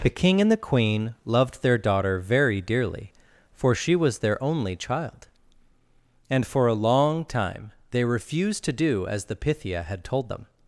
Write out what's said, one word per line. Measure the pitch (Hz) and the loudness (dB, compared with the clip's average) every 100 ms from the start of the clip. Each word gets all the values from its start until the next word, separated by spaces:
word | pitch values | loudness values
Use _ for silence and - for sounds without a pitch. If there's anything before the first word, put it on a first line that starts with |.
The | 120 | 0
king | - 180 190 | 2 2 4
and | 214 | 4
the | 220 | 2
queen | - 131 110 107 110 113 | 2 2 2 0 -4 -8
loved | - 120 131 - | 0 2 2 0
their | 131 120 | 0 2
daughter | 110 98 95 92 | 2 0 0 -2
very | 92 127 139 98 | 0 2 2 0
dearly, | 92 117 107 - 104 _ _ _ _ | -2 -2 -2 -6 -14 _ _ _ _
for | - 131 | -2 0
she | 117 - | 0 0
was | 175 156 107 | 2 2 0
their | 107 104 | -2 0
only | 139 160 98 90 | -2 -2 -4 -6
child; | - 135 151 - - _ _ _ _ _ _ _ _ _ _ | -6 -6 -6 -14 -20 _ _ _ _ _ _ _ _ _ _
and | 131 113 | -2 0
for | 139 120 | 2 2
a | 110 | 4
long | 110 127 147 160 160 | 2 4 2 0 -4
time | 123 95 - 107 - _ | -2 -4 -6 -16 -20 _
they | 123 | -2
refused | 120 120 - 156 202 208 | 0 0 -2 -2 -2 -2
to | - | -6
do | 123 160 107 95 | 0 0 2 -2
as | 104 | -6
the | - 104 | -6 -4
Pythia | 147 147 95 87 | -2 -2 -4 -6
had | 82 95 | -4 -8
told | - 131 120 | -4 -4 -4
them. | 92 101 _ | -10 -12 _